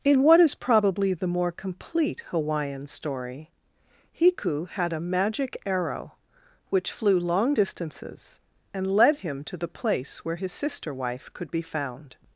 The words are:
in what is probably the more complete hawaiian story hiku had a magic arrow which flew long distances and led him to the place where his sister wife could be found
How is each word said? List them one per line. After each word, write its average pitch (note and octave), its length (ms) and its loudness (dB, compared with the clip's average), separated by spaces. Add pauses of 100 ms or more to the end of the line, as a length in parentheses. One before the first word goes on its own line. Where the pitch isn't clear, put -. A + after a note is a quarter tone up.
in C#4 200 6
what D#4+ 160 8
is E4+ 160 6
probably G3 580 2
the F3+ 140 -2
more F3 240 0
complete F#3+ 800 -4
hawaiian D3 560 -2
story C3+ 640 -8 (600)
hiku F3+ 580 2
had F3 240 -4
a D#3 60 -4
magic F#3 640 -2
arrow F3 500 -4 (580)
which F#3 200 0
flew G3 280 2
long F3+ 340 0
distances - 880 -4 (340)
and F#3+ 160 -4
led A#3 280 6
him C#3+ 260 -6
to - 140 -10
the E3+ 100 -4
place E3+ 520 -4
where E3 180 -4
his F3+ 180 -6
sister - 400 -6
wife B2+ 400 -6
could - 160 -8
be E3 140 -2
found C#3 540 -8 (180)